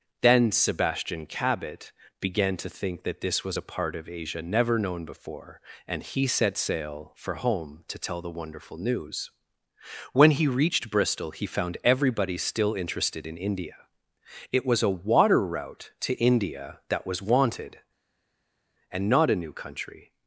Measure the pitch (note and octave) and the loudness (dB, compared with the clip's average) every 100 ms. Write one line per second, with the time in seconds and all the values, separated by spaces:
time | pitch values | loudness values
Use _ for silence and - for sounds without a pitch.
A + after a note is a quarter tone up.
0 | _ _ A#2+ B2 A#2 - - E2+ F2 D#2+ | _ _ 6 8 6 2 0 0 0 -2
1 | - E2 D#2 - B2+ G#2+ D#2+ E2+ - _ | -6 -6 -6 -4 -2 -2 -4 -10 -18 _
2 | - _ G2 F#2+ G2 F#2 F#2 - G2 F2 | -20 _ -4 0 0 -2 -6 -6 -6 -4
3 | F#2 E2+ F#2 - F#2+ F2+ - - E2 E2 | -6 -4 -4 -2 -4 -6 -6 -4 -4 -4
4 | E2 F2 D#2+ E2 E2 G#2+ A#2 A#2 G2 F2 | -8 -8 -8 -8 -2 0 2 0 0 -4
5 | D#2+ - - D2 - - - - - E2 | -8 -10 -12 -12 -14 -20 -20 -20 -8 -8
6 | - C3+ C3+ - G#2 - - E2+ D2+ D2 | -4 -2 -2 2 0 0 -2 -2 -4 -8
7 | D2+ - - E2+ B2 G2 D2+ D2+ - - | -12 -10 -8 -2 0 0 -4 -12 -14 -10
8 | - F2 E2+ E2 D#2+ D#2 - E2 G#2 A#2 | -6 -6 -6 -6 -8 -10 -12 -6 -2 -2
9 | D2+ - - _ _ _ _ _ - - | -4 -10 -12 _ _ _ _ _ -18 -16
10 | - C3 D#3 C#3+ D3+ B2+ D#3+ - A2 G#2 | -2 8 8 8 2 2 2 0 0 2
11 | F#2 - E2 - G2+ - F2+ - A#2+ C3 | 2 0 -6 -4 -4 -2 -2 0 2 4
12 | C3+ A2 F#2 F2+ - - G#2 G2+ F2 - | 2 2 -2 -2 -4 0 0 0 -4 -4
13 | - D#2+ D#2 E2 G2 F#2+ F2 - _ _ | -4 -6 -8 -4 -2 -2 -4 -12 _ _
14 | _ _ - - - B2+ B2+ A#2+ G#2+ F#2 | _ _ -20 -20 -2 -2 2 2 2 0
15 | G2 B2+ A3 D#3+ F#2 D#2+ C#2 D2 - _ | 4 6 6 6 2 -4 -6 -14 -18 _
16 | - B2+ A#2+ B2 F#2+ C#2 C#2 - _ F#2 | -6 2 4 4 2 -4 -10 -14 _ -4
17 | F#2+ F2+ F#2+ B2+ B2+ - C#2+ - _ _ | -2 -6 2 4 2 -2 -12 -14 _ _
18 | _ _ _ _ _ _ _ _ _ F#2+ | _ _ _ _ _ _ _ _ _ -2
19 | G2+ C3 E3+ G2 E2 - - C#2+ - D#2+ | 2 4 4 2 -2 -10 -10 -10 -12 -14
20 | - _ | -20 _